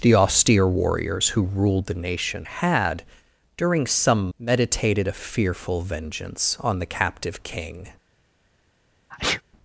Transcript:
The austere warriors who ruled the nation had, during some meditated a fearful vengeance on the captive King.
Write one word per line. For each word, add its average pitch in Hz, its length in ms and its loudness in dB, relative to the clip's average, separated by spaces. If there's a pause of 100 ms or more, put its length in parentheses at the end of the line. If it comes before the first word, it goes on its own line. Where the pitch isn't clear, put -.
The 117 140 6
austere 98 520 6
warriors 87 600 0
who 104 140 0
ruled 95 420 0
the - 80 -6
nation 87 540 -6
had, 104 580 -2 (540)
during 165 280 2
some 101 520 2
meditated 113 720 2
a 87 40 -4
fearful 90 680 -2
vengeance 80 800 -6
on 104 180 0
the 87 80 -4
captive - 560 -2
King. 85 480 -12 (1700)